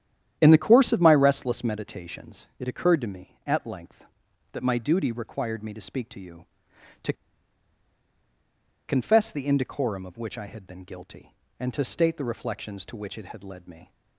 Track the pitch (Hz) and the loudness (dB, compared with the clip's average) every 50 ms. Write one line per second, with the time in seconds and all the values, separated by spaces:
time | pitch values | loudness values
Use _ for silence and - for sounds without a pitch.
0 | _ _ _ _ _ _ _ _ 156 156 160 156 - - 220 262 262 - 247 180 | _ _ _ _ _ _ _ _ 8 8 8 8 8 8 8 8 8 4 2 4
1 | 170 165 156 143 139 139 135 - - 127 117 - - 117 107 104 104 - - 95 | 6 6 6 8 6 4 4 2 -2 -4 -4 -2 -2 -4 -4 -4 -8 -10 -10 -12
2 | 85 82 - - 90 90 92 - - _ _ _ 123 123 - - - 180 175 151 | -10 -10 -12 -14 -14 -16 -18 -20 -20 _ _ _ -8 -8 -8 0 2 2 2 2
3 | 123 107 95 92 - _ _ _ _ 143 143 147 _ 117 104 85 85 - - - | 0 -6 -6 -10 -14 _ _ _ _ -2 -2 -2 _ -6 -10 -10 -12 -16 -20 -20
4 | - _ _ _ _ _ _ _ _ _ - 127 127 127 120 120 110 139 165 190 | -20 _ _ _ _ _ _ _ _ _ -10 -2 0 0 0 0 0 0 0 0
5 | 156 123 113 120 110 - - - 127 113 113 107 104 107 104 107 - - - 135 | 0 -2 -4 -6 -10 -8 -6 -6 -4 -4 -4 -6 -8 -10 -10 -10 -12 -8 -8 -8
6 | 113 _ - 98 95 87 82 82 90 _ _ _ _ _ _ _ - - - _ | -8 _ -12 -14 -14 -14 -16 -16 -20 _ _ _ _ _ _ _ -20 -20 -20 _
7 | - - - _ _ _ _ _ _ _ _ _ _ _ _ _ _ _ _ _ | -8 -8 -8 _ _ _ _ _ _ _ _ _ _ _ _ _ _ _ _ _
8 | _ _ _ _ _ _ _ _ _ _ _ _ _ _ _ _ _ - - 131 | _ _ _ _ _ _ _ _ _ _ _ _ _ _ _ _ _ -2 -2 -2
9 | - - 220 220 208 - - 147 127 143 143 135 127 - - - 135 113 101 95 | 2 4 4 4 4 2 -6 -6 0 0 0 0 0 -4 -4 -2 -2 -2 -2 -4
10 | 92 92 - 113 117 107 - - 104 98 - 110 95 87 92 92 92 - 95 90 | -8 -10 -10 -8 -8 -8 -6 -8 -12 -10 -12 -14 -14 -14 -14 -14 -12 -12 -12 -14
11 | 87 _ - - - - _ _ _ _ _ _ 127 123 - - 131 - - - | -14 _ -18 -20 -20 -20 _ _ _ _ _ _ -6 -4 -2 -2 -4 -4 0 0
12 | 170 165 160 - 139 120 113 - - 120 101 - - 110 101 98 - - - 104 | 0 0 0 -4 -6 -6 -6 -6 -6 -6 -6 -6 -8 -12 -10 -12 -12 -12 -12 -10
13 | 104 98 - 113 98 - - 98 101 98 92 90 87 90 85 82 82 _ _ _ | -10 -10 -10 -12 -14 -14 -14 -14 -12 -14 -14 -14 -16 -18 -20 -20 -20 _ _ _
14 | _ _ _ | _ _ _